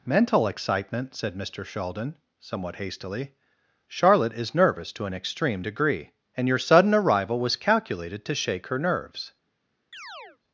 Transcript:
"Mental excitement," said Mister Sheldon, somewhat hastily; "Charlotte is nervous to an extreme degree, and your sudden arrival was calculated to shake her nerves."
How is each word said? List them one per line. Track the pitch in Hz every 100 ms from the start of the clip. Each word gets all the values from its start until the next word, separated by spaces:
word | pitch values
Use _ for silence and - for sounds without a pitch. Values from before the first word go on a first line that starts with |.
"Mental | - 160 233 202 110
excitement," | - - 98 98 117 131
said | - 110
Mister | 92 92 -
Sheldon, | 95 107 90 90 123 165 _ _
somewhat | - 101 90
hastily; | - 98 - 92 104 139 _ _ _ _ _
"Charlotte | _ - 180 202 117
is | 113 117
nervous | 160 180 85 85
to | -
an | 101
extreme | 92 - - 156 98
degree, | 90 107 151 92 71 _ _ -
and | 127
your | 127
sudden | - 165 202
arrival | 214 185 101 95 120
was | 120 -
calculated | - 220 - 92 85 104
to | - 147
shake | - 92 -
her | 131
nerves." | 175 127 - - - _ _ _ _ _ _ - 1077 719 403 _ _